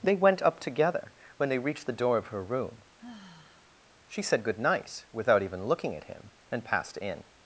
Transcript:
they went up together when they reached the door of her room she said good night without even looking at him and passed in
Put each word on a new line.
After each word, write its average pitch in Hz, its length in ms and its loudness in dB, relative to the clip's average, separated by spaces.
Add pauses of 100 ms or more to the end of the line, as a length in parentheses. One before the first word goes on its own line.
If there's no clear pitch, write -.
they 196 120 4
went 190 260 4
up - 180 2
together - 540 0 (240)
when 139 120 0
they 131 100 2
reached 139 260 -4
the 127 80 -4
door 120 240 2
of 101 100 -2
her 101 160 -6
room 113 340 -4 (1300)
she - 160 -8
said 123 200 2
good 104 160 -2
night - 540 -2
without 110 300 4
even 92 220 -6
looking 127 300 -2
at 76 100 -12
him - 260 -18 (200)
and 120 140 -4
passed - 320 -2
in 95 260 -6 (220)